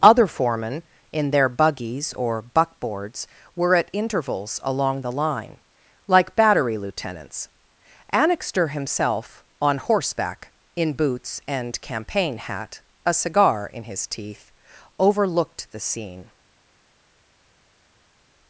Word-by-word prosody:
Other 225 Hz, +3 st, +11 dB
foremen, 120 Hz, -, -2 dB, 0.3 s
in 150 Hz, -2 st, -1 dB
their 140 Hz, -2 st, +5 dB
buggies 130 Hz, 0 st, +1 dB
or 115 Hz, -3 st, -2 dB
buckboards, 120 Hz, -6 st, -2 dB, 0.3 s
were 180 Hz, +1 st, +4 dB
at 170 Hz, -, +2 dB
intervals 165 Hz, -, -3 dB
along 135 Hz, 0 st, 0 dB
the 125 Hz, -1 st, -4 dB
line, 150 Hz, +2 st, -3 dB, 0.5 s
like 185 Hz, -2 st, +5 dB
battery 205 Hz, -, +5 dB
lieutenants. 90 Hz, -5 st, -8 dB, 0.6 s
Annixter 300 Hz, -, +2 dB
himself, 145 Hz, -2 st, -2 dB, 0.2 s
on 145 Hz, -1 st, +3 dB
horseback, 130 Hz, -, -1 dB, 0.2 s
in 165 Hz, -3 st, 0 dB
boots 135 Hz, -3 st, -2 dB
and 125 Hz, -4 st, -3 dB
campaign 135 Hz, -, -2 dB
hat, 115 Hz, -, -8 dB, 0.2 s
a 175 Hz, -, +4 dB
cigar 170 Hz, -, +4 dB
in 115 Hz, -, -11 dB
his 105 Hz, -4 st, -4 dB
teeth, 105 Hz, -2 st, -9 dB, 0.5 s
overlooked 190 Hz, -4 st, +2 dB
the 110 Hz, -, -11 dB
scene. 100 Hz, -5 st, -5 dB
140 Hz, 105 wpm, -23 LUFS, 115-170 Hz, 0.6 s, Other